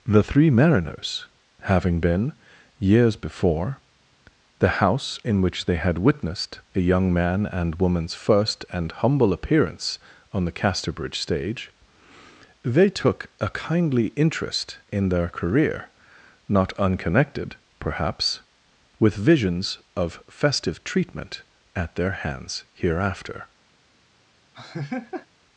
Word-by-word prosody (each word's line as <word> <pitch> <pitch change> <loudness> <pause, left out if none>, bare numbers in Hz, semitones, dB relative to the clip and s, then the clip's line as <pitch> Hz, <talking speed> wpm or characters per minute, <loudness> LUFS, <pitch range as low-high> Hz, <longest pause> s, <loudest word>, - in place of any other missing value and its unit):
The 105 0 +6
Three 145 +8 +5
Mariners 115 - +3 0.3
having 90 -3 +2
been, 90 - +1 0.5
years 110 +3 +5
before, 85 - -2 0.8
the - - +2
house - - +1
in 100 -2 +1
which 90 -1 -1
they 90 - +1
had 85 -1 -1
witnessed 145 - 0
a - - 0
young 90 0 +3
man 90 +4 +1
and 85 -4 -4
woman's 90 -2 0
first 105 +1 +2
and 85 -2 -4
humble 120 +1 +3
appearance 85 - 0 0.3
on 90 - -1
the 85 - -3
Casterbridge - - -2
stage, - - -4 0.9
they 180 - +5
took - - -1
a - - -1
kindly 155 -9 0
interest 155 +1 -1
in 100 -2 0
their 85 -1 0
career, - - 0 0.6
not 95 -2 +2
unconnected, 95 -2 0 0.2
perhaps, - - -2 0.6
with 110 -1 +5
visions 100 - +2
of 85 -2 -4
festive 145 -4 -1
treatment - - -4 0.3
at 85 -2 -5
their 90 +3 -1
hands 70 -8 -7
hereafter. 95 +3 -3
95 Hz, 110 wpm, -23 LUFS, 85-115 Hz, 0.9 s, The